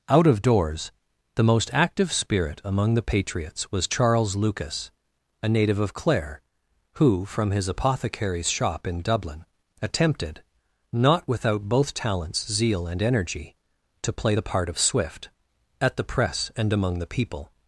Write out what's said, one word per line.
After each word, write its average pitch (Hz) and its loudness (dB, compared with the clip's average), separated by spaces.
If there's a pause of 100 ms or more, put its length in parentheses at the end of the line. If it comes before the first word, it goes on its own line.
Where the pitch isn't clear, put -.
Out 160 8
of 113 4
doors, 87 2 (440)
the 117 2
most 113 4
active 170 0
spirit 90 -2
among 101 0
the 113 2
Patriots - -4
was 95 -2
Charles 117 2
Lucas, 101 -4 (520)
a 110 -2
native 107 2
of 104 -2
Clare, 80 -2 (540)
who, 101 4
from 104 -2
his 98 0
apothecary's 101 -2
shop 92 -4
in 87 -4
Dublin, 87 -4 (380)
attempted, 107 -2 (500)
not 135 4
without 107 0
both 135 2
talents, 95 -4
zeal 104 0
and 90 -4
energy, 98 -2 (440)
to - -2
play 107 0
the 104 0
part 90 -2
of 85 -8
Swift, - -2 (500)
at 131 0
the 110 -4
press - -2
and 107 0
among 92 0
the 85 -6
people. - -6 (140)